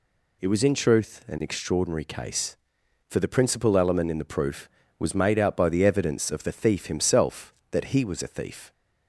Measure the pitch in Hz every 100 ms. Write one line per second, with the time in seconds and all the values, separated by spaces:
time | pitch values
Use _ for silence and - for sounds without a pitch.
0 | _ _ _ _ 95 104 139 139 - 113
1 | 104 - - 78 76 - - 90 87 80
2 | 73 - 55 - - - _ _ _ _
3 | _ 98 - - 127 113 117 98 90 90
4 | 82 78 76 - 71 - - _ _ _
5 | 82 95 95 107 101 - 85 85 98 98
6 | 85 69 - 76 - - 117 95 - 78
7 | - 127 73 - - _ _ 87 - 135
8 | 113 80 67 - 50 - - _ _ _